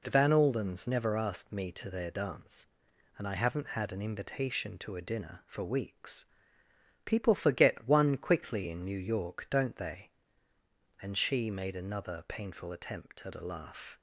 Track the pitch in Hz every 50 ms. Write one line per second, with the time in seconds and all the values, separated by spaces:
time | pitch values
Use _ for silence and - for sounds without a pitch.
0 | _ 117 - 139 139 147 156 151 151 143 117 113 104 95 90 90 - 123 127 123
1 | 113 113 107 110 110 104 - - - _ - 101 95 90 - - - 95 90 92
2 | 87 85 - 95 101 98 80 - - - - - - _ _ _ _ _ _ _
3 | _ _ _ - 104 101 98 92 113 123 - 147 139 - - 110 107 98 98 98
4 | 101 110 107 101 98 - - - 139 131 - - - 101 98 92 - - 98 90
5 | 90 - 113 113 90 78 71 - _ _ - - 95 87 117 135 - - _ _
6 | - - - - - _ _ _ _ _ _ _ _ _ _ _ _ _ _ _
7 | _ - 220 226 - 233 202 - - 151 127 - 156 123 - - 110 113 143 151
8 | 147 147 139 - - - 180 160 - - 123 104 92 87 82 87 90 95 98 98
9 | 92 101 113 104 87 87 - - - _ - 135 135 120 - - 98 82 78 87
10 | - _ _ _ _ _ _ _ _ _ _ _ _ _ _ _ _ _ _ -
11 | - 101 101 - - - 139 127 113 110 101 92 95 95 92 92 90 98 104 101
12 | 95 - 87 82 - - - - 104 98 90 - - 87 90 - - - 107 87
13 | - - - - - 98 - 85 85 90 87 80 76 76 - - - - - _